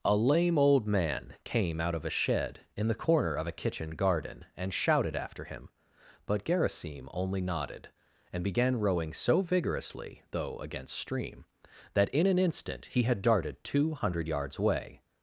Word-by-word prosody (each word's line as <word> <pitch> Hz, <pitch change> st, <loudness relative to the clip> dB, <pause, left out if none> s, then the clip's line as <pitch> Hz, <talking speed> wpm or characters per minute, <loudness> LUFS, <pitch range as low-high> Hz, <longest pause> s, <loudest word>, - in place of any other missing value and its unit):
A 105 Hz, -, +4 dB
lame 155 Hz, +10 st, +4 dB
old 140 Hz, -5 st, +6 dB
man 90 Hz, -8 st, 0 dB
came 80 Hz, -2 st, -1 dB
out 85 Hz, +1 st, 0 dB
of 80 Hz, -, -4 dB
a -, -, -1 dB
shed -, -, 0 dB
in 105 Hz, +2 st, -1 dB
the 115 Hz, -, +1 dB
corner 155 Hz, -, +2 dB
of 80 Hz, +2 st, -2 dB
a 85 Hz, -, -3 dB
kitchen 80 Hz, -1 st, -4 dB
garden 85 Hz, -1 st, -1 dB
and 95 Hz, +1 st, -4 dB
shouted -, -, +2 dB
after -, -, -6 dB
him; -, -, -12 dB, 0.6 s
but 105 Hz, -1 st, -1 dB
Gerasim 160 Hz, -, -1 dB
only 95 Hz, +2 st, -2 dB
nodded, 85 Hz, -6 st, -4 dB, 0.4 s
and 90 Hz, 0 st, -3 dB
began 120 Hz, +6 st, +2 dB
rowing 90 Hz, -6 st, 0 dB
so 120 Hz, -, +4 dB
vigorously, 180 Hz, -1 st, -2 dB
though -, -, -4 dB
against 65 Hz, -, -7 dB
stream, -, -, -5 dB, 0.5 s
that 100 Hz, 0 st, +4 dB
in 155 Hz, +6 st, +3 dB
an 190 Hz, -2 st, +4 dB
instant 180 Hz, -4 st, -1 dB
he 125 Hz, -, +2 dB
had 120 Hz, -3 st, +1 dB
darted 110 Hz, -4 st, +2 dB
two 145 Hz, +3 st, +1 dB
hundred 85 Hz, -, -2 dB
yards 70 Hz, -3 st, -3 dB
away. -, -, -1 dB
100 Hz, 170 wpm, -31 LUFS, 85-140 Hz, 0.6 s, old